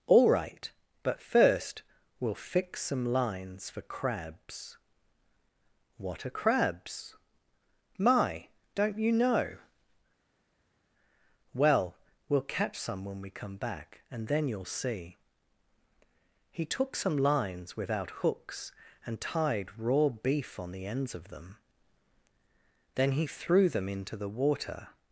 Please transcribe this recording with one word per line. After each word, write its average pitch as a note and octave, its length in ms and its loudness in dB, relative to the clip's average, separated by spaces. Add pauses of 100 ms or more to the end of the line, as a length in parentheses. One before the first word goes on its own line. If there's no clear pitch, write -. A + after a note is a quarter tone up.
"All A3 220 10
right, - 420 0 (320)
but - 180 0
first B2+ 640 4 (360)
we'll A2 160 0
fix - 460 -2
some B2+ 240 -2
lines G2 640 -2
for - 120 -10
crabs." - 960 -8 (1200)
"What F#2 280 -8
are B2+ 40 -4
crabs?" C#3+ 880 -2 (800)
"My, F#3 500 2 (280)
don't G#3 220 0
you A3 140 2
know? A3+ 460 2 (1900)
Well, B2 460 2 (320)
we'll C#3 180 0
catch - 300 -4
some F#2+ 260 -6
when G2 160 -8
we G2 80 -10
come G2 300 -10
back G2 520 -8
and A2+ 180 -6
then D3+ 200 0
you'll G2 160 -4
see." F#2 540 -6 (1300)
He E3 140 -6
took C4 320 -4
some D#3+ 220 0
lines A2 580 0
without G2+ 460 -4
hooks - 520 -4 (320)
and A#2 160 -6
tied A#2 600 -2
raw C3+ 300 4
beef C3 500 -2
on F2+ 100 -6
the F#2+ 160 -8
ends B2 300 -4
of F2 140 -12
them. F2 280 -14 (1400)
Then C3+ 180 2
he D3 140 0
threw F#3 420 2
them G2 200 0
into G2 280 -6
the G2+ 140 -6
water. A#2+ 600 -2 (220)